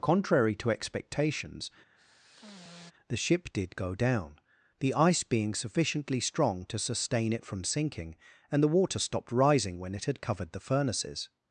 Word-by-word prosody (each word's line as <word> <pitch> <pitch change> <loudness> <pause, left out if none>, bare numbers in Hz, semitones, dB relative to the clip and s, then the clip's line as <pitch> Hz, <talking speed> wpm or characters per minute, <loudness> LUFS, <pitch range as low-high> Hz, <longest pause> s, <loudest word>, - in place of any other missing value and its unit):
Contrary 155 - +4
to - - -1
expectations, 145 0 -3 1.4
the 120 - -3
ship 170 - +1
did 95 -4 -5
go 90 -1 -4
down, 110 - -1 0.4
the 135 -1 +2
ice 160 +5 +5
being 105 -4 -1
sufficiently 140 0 -1
strong 105 - +1
to 110 - -7
sustain 115 +1 0
it 115 - -4
from 100 -3 -8
sinking, 90 - -3 0.3
and 145 0 +3
the 150 - +6
water 180 +3 +3
stopped - - -2
rising 125 -8 +4
when 90 +2 -8
it 100 - -6
had 140 - -3
covered 90 -8 -5
the 95 - -8
furnaces. 115 - -1
120 Hz, 150 wpm, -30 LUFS, 95-145 Hz, 1.4 s, the